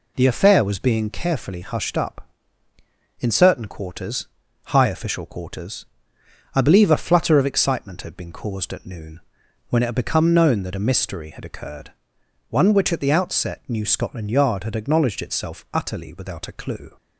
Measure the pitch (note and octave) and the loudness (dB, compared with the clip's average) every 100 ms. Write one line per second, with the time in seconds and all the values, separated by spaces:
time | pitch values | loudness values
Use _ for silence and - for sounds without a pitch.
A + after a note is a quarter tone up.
0 | _ - B2+ - G3 F3 G2+ G2 B2+ A2+ | _ 0 2 6 6 6 4 0 0 0
1 | G#2+ - F3+ D#3+ - F2+ F2+ A2+ - D#3+ | -2 -2 -2 -2 -4 -10 -6 -6 -4 -4
2 | A2 - - _ _ _ _ _ _ _ | -4 -8 -18 _ _ _ _ _ _ _
3 | _ _ A#2 - F#3 D3 G#2+ - F#2 - | _ _ -2 6 6 4 -6 -6 -8 -6
4 | G2 B2 - _ _ _ - C#3 B2 F2+ | -6 -6 -10 _ _ _ 0 4 4 0
5 | G#2 - E2+ F2+ E2 - F2 - - _ | -6 -6 -8 -10 -10 -10 -10 -12 -16 _
6 | _ _ _ _ _ C3+ C3 G3 F#3+ D#3 | _ _ _ _ _ 0 6 6 6 4
7 | - E3+ - D3 C3+ - - C3 - F2 | 4 2 6 4 4 0 -2 -2 -6 -10
8 | F#2 F2+ E2+ - G#2+ F#2+ - F#2 - F2 | -12 -10 -12 -8 -8 -6 -8 -10 -10 -12
9 | D#2 D#2 _ _ _ _ _ A#2+ A#2+ A#2 | -12 -14 _ _ _ _ _ 0 0 -2
10 | - D#3+ E3 E3+ E3 A2 F#2 F#2+ G#2+ - | 0 2 4 4 4 2 -2 -2 0 0
11 | - F2+ D#2 - E2+ - C3+ D3 - _ | -4 -8 -10 -12 -12 -10 -10 -12 -16 _
12 | _ _ _ _ _ A2+ F#3+ G3+ F#3+ E3+ | _ _ _ _ _ 2 4 4 2 0
13 | C#3 D#3+ F#3 - G#2+ - - A2+ G#2+ - | 2 2 0 -4 -4 -6 -4 -4 0 0
14 | G#2+ - G#2 B2 C3+ G2 A2+ A2 A2+ D#3+ | 0 -4 -2 2 2 0 -4 -4 0 2
15 | C3+ - - - F2 D#2+ _ - - F#2+ | 2 -2 -8 -6 -6 -10 _ -6 -4 -8
16 | D#2+ F2 F#2+ E2+ - - - A2+ - _ | -8 -10 -10 -10 -12 -10 -8 -8 -12 _
17 | _ | _